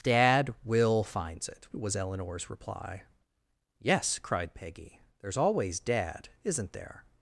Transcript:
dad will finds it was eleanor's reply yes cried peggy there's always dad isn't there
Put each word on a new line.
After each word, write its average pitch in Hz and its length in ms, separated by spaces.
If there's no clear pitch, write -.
dad 127 500
will 113 400
finds 82 440
it - 260
was 107 220
eleanor's 95 540
reply 92 540
yes - 400
cried 87 360
peggy 82 460
there's 98 180
always 135 420
dad 104 480
isn't 131 280
there - 320